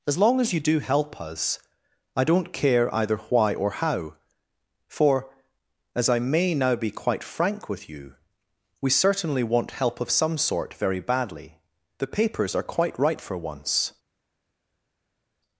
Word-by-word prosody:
As 145 - +1
long 235 +6 +5
as 240 - +1
you 170 - +1
do 155 0 +2
help 145 +2 -1
us 80 0 -2 0.6
I 130 - +3
don't 170 +4 +2
care 120 -4 +3
either 110 0 +1
why 110 -1 +2
or 100 +1 -1
how, 100 - -3 0.7
for, 135 -3 +2 0.7
as 120 0 +2
I 120 -1 +4
may 160 +9 +1
now 130 -3 +2
be 115 -2 -3
quite - - -2
frank - - -3
with - - -7
you, 70 -3 -13 0.7
we 135 - +1
certainly 160 -2 +3
want 120 +1 0
help 125 -2 -2
of 120 - -2
some 160 0 +3
sort - - 0
very 95 -1 -1
badly. 90 -9 -4 0.4
The 135 - -2
papers 220 +10 -1
are - - -3
quite 170 -6 0
right 150 +4 +2
for 95 - -6
once. 75 -4 -1
130 Hz, 155 wpm, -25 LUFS, 105-155 Hz, 0.7 s, long